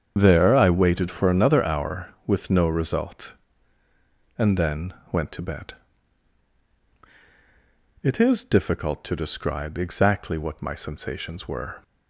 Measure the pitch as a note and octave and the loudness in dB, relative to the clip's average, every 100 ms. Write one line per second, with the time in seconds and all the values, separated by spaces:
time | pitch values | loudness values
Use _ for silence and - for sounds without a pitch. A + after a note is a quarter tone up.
0 | _ G2+ G2+ E2+ F#2 C3+ G2 F2 F2+ F2 | _ 4 6 8 6 6 4 4 2 2
1 | F2+ - F#2+ F2+ A#2+ D3 - D2+ D2 F2 | -2 0 0 4 4 2 0 -4 -4 -8
2 | - _ - G2 - F#2 E2+ E2 D#2+ D#2+ | -12 _ -2 -2 2 2 2 0 -2 -4
3 | D#2 - - - _ _ _ _ _ _ | -6 -12 -16 -16 _ _ _ _ _ _
4 | _ _ _ - G#2+ F#2+ D#2+ D2+ F2+ - | _ _ _ 0 0 2 0 -2 -8 -12
5 | _ F2 D2+ - E2+ D2 - - _ _ | _ -4 -4 -8 -10 -10 -14 -20 _ _
6 | _ _ _ _ _ _ _ _ _ _ | _ _ _ _ _ _ _ _ _ _
7 | _ _ _ _ _ _ _ _ _ _ | _ _ _ _ _ _ _ _ _ _
8 | D3 - A#3+ A#3 - F#2+ - - D#2 D2 | -4 2 2 2 2 0 2 -4 -4 -6
9 | - D#2+ D#2 - D2+ D2 D2 D#2 F2+ - | -6 -6 -4 -4 -6 -6 -8 -8 -8 2
10 | G2+ G2+ - D#2+ D2+ - D2 C#2+ - D2+ | 2 2 -4 -6 -6 -8 -10 -8 -10 -10
11 | - D2 - E2+ - C2 B1+ - _ _ | -10 -10 -10 -12 -10 -8 -10 -14 _ _